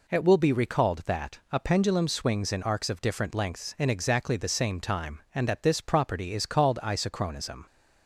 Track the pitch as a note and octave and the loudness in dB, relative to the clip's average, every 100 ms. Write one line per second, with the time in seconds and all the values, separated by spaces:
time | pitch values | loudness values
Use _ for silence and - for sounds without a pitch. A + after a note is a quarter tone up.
0 | _ F3 D#3+ F#3 D3+ B2 A#2 - A2+ F2 | _ 2 6 6 6 2 0 2 2 2
1 | - E2+ C#2+ - _ C#3 - F3+ G3+ F3+ | -2 -4 -4 -12 _ -6 2 2 4 2
2 | E3 - C3 G#2+ G2+ G2 A2 G#2+ - G2 | 0 0 0 0 -2 -2 -2 -2 -2 -2
3 | A2+ - G2+ G#2+ G2 F2+ - - C#3 G2+ | -2 -2 -4 -2 -4 -4 -12 -2 0 0
4 | A2 B2 - A2+ F#2+ - A#2 F2+ - F#2+ | 0 0 0 -2 -2 -2 -2 -2 -2 -4
5 | D#2 D2 _ C3+ A#2 G#2 D#3+ D#3+ - D#3 | -4 -12 _ -4 -2 2 0 0 0 0
6 | C3+ F2 F2+ G#2 - - C#3+ A#2+ A2 G2+ | 2 -4 -6 -6 0 2 2 2 -4 -4
7 | - - F#2 C#2+ - B1+ C2 _ _ _ | -4 -4 -6 -4 -10 -12 -18 _ _ _